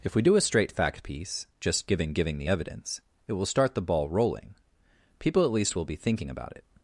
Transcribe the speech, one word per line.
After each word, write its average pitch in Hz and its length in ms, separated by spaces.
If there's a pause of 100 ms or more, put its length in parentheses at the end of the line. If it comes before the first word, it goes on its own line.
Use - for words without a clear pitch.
if - 120
we 110 60
do 175 140
a 202 60
straight 107 300
fact - 320
piece, - 420 (140)
just - 280
giving 82 260
giving 78 240
the 71 120
evidence, - 540 (260)
it 113 60
will 95 140
start - 300
the 107 60
ball 82 280
rolling. 92 460 (640)
People 170 260
at 120 80
least 107 240
will 85 100
be 78 120
thinking 110 320
about 64 260
it." - 100 (200)